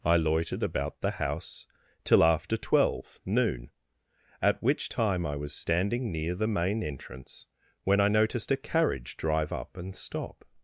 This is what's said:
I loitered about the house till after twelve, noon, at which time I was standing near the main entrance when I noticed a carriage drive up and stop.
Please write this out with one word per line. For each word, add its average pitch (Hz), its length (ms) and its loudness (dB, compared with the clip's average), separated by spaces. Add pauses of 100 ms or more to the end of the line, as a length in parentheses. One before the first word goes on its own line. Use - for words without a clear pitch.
I 85 140 4
loitered 82 460 0
about 73 380 -4
the 98 120 0
house - 540 -6 (380)
till 101 200 6
after 82 320 2
twelve, 82 680 0
noon, 92 440 -2 (720)
at 101 200 2
which 139 260 0
time 95 380 0
I 73 100 -2
was 71 180 -4
standing 101 560 -2
near 80 240 -2
the 104 140 -2
main 101 340 0
entrance 67 640 -8 (380)
when 98 160 4
I 101 80 4
noticed 107 440 2
a 135 40 2
carriage 76 600 -2
drive 78 360 0
up 64 240 -6
and 92 200 -6
stop. - 480 -8 (200)